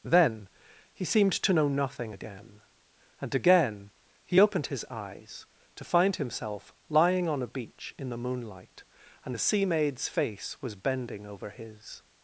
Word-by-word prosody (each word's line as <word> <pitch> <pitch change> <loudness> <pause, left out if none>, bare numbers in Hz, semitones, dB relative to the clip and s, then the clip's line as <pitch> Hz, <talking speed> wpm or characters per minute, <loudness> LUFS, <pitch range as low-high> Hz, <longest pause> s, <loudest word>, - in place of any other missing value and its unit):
Then 125 - +4 0.5
he 185 - -5
seemed 200 -1 +4
to 190 - +2
know 155 -4 +4
nothing 135 -5 -3
again; 105 0 -14 0.6
and - - -5
again 130 - +4 0.3
he 185 +1 +5
opened 195 -7 +5
his 135 -5 -5
eyes, 105 -5 -11 0.3
to - - -12
find 180 +2 +3
himself 110 -6 -6 0.2
lying 175 +3 +4
on 150 -4 -1
a 125 - -3
beach 120 0 -9
in 130 -3 -7
the 120 - -5
moonlight, 120 -6 -7 0.4
and 125 - -5
the 115 - -5
sea 205 -2 +3
maid's 150 -7 0
face 105 -3 -3
was 125 -6 -6
bending 115 -1 -4
over 100 0 -10
his. 110 -1 -14
125 Hz, 155 wpm, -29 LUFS, 110-165 Hz, 0.6 s, he